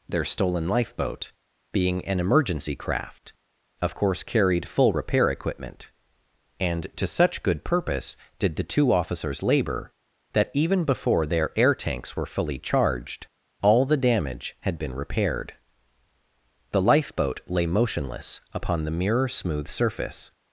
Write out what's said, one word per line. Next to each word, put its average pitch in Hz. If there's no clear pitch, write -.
Their 85
stolen 87
lifeboat, 92
being 90
an 92
emergency 92
craft, -
of 87
course 95
carried 92
full 120
repair 85
equipment; -
and 85
to 92
such -
good 82
purpose 80
did 87
the 92
two 143
officers 85
labor 95
that 107
even 165
before 110
their 80
air 127
tanks -
were 76
fully 76
charged, 73
all 113
the 143
damage 98
had 87
been 67
repaired. 69
The 98
lifeboat 95
lay 87
motionless 82
upon 82
the 78
mirror 104
smooth 76
surface -